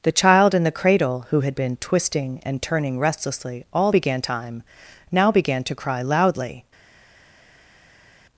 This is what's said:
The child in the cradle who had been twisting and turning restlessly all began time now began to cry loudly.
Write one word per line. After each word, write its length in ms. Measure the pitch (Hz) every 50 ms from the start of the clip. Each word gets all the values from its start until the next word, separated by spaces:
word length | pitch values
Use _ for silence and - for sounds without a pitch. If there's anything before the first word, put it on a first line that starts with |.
| -
The 80 | 160
child 440 | 160 - - 185 185 190 202 202 190
in 80 | 180 165
the 80 | 160
cradle 540 | - - - 185 196 190 160 127 127 127 120 -
who 120 | 156 151
had 140 | 135 139 135
been 220 | - 131 123 123
twisting 640 | - - - 185 175 - - - 151 135 131 127 - -
and 180 | 131 139 127
turning 380 | - - 165 160 147 135 127 127
restlessly 680 | 143 156 151 - - 143 135 - - 127 123 120 - _ -
all 180 | 165 190 208
began 320 | 208 180 - 143 131 131
time 440 | - - 123 117 120 120 117 117 - _ - - - - - - _ -
now 200 | - 185 196 214
began 320 | 202 202 165 - 135 127 131
to 120 | - 143
cry 260 | - - 143 131 123
loudly. 640 | 127 135 147 160 185 190 - - 127 120 135 123 _ _ _ _ _ _ _ _ _ _ _ _ _ _ _ _ _ _ _ _ _ _ _ _ _ _ _ _ _ _ _ _ _ _ _